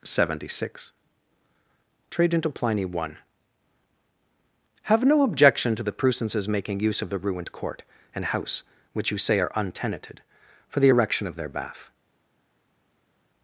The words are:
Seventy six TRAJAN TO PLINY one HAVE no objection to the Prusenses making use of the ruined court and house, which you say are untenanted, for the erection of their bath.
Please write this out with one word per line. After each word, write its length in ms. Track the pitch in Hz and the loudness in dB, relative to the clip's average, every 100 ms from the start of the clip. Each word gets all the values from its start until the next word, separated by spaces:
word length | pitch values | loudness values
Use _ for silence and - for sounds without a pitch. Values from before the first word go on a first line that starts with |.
Seventy 640 | - - 85 78 78 - 107 | -2 0 0 -2 -8 -8 -8
six 260 | - - _ _ _ _ _ _ _ _ _ _ _ _ | -10 -20 _ _ _ _ _ _ _ _ _ _ _ _
TRAJAN 320 | - 170 165 | 0 2 2
TO 80 | 156 | -2
PLINY 360 | - 123 107 | -2 0 0
one 340 | 95 87 80 76 _ _ _ _ _ _ _ _ _ _ _ _ _ _ _ _ | -2 -4 -6 -10 _ _ _ _ _ _ _ _ _ _ _ _ _ _ _ _
HAVE 220 | - 220 | 2 4
no 160 | 254 302 | 6 4
objection 540 | 269 139 143 - 120 | 2 6 6 6 -2
to 80 | 110 | 0
the 80 | 101 | -2
Prusenses 560 | - 131 - 110 110 98 | 0 0 0 -2 -2 -2
making 320 | 104 98 98 | -2 -2 0
use 240 | 107 104 | 0 0
of 80 | 90 | -4
the 80 | 95 | -4
ruined 320 | 98 90 85 | -4 -4 -8
court 320 | - 80 73 - _ _ | -6 -8 -8 -16 _ _
and 100 | 95 | -8
house, 380 | 92 104 - - - _ _ | -4 -4 -4 -8 -10 _ _
which 180 | 110 104 | -4 -4
you 80 | 101 | -2
say 200 | - 104 | 2 2
are 120 | 90 | 2
untenanted, 680 | 110 98 - 117 92 - - _ _ - - _ | 0 -4 -4 -4 -6 -10 -20 _ _ -20 -20 _
for 120 | - | 4
the 100 | 135 | 6
erection 400 | 120 113 - 98 | 6 2 -2 -4
of 80 | 80 | -6
their 140 | 76 | -8
bath. 400 | 69 69 - - _ _ _ _ _ _ _ _ _ _ _ _ _ _ _ | -8 -10 -14 -20 _ _ _ _ _ _ _ _ _ _ _ _ _ _ _